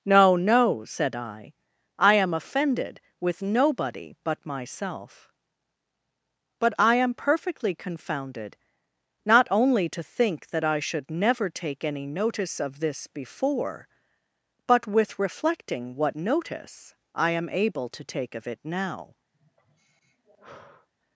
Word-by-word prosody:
"No, 195 -2 +8
no," 215 - +4
said 110 - -3
I, 110 -3 -10 0.5
"I 205 +1 +8
am 190 -4 +3
offended 270 - -1 0.2
with 175 0 -2
nobody 250 +8 0
but 155 -1 -3
myself; 140 +7 -9 1.3
but 235 -1 +2
I 230 +2 +7
am 250 0 +2
perfectly 290 - -1
confounded, 140 - -8 0.7
not 235 +4 +8
only 220 -3 +4
to 170 - -7
think 185 +1 -1
that 160 -1 -2
I 155 -1 +2
should 150 -1 -4
never 210 +5 +1
take 155 -4 -7
any 145 -2 -4
notice 200 +4 -3
of 140 0 -5
this 155 -3 -3
before, 265 - -4 0.8
but 245 -2 +5
with 215 0 +1
reflecting 195 - -3
what 150 +1 -1
notice 260 - -4 0.2
I 165 - +2
am 170 0 -2
able 185 - -1
to 145 - -13
take 130 -5 -7
of 115 0 -10
it 120 -2 -8
now. 185 +5 -6
180 Hz, 120 wpm, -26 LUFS, 150-230 Hz, 1.3 s, No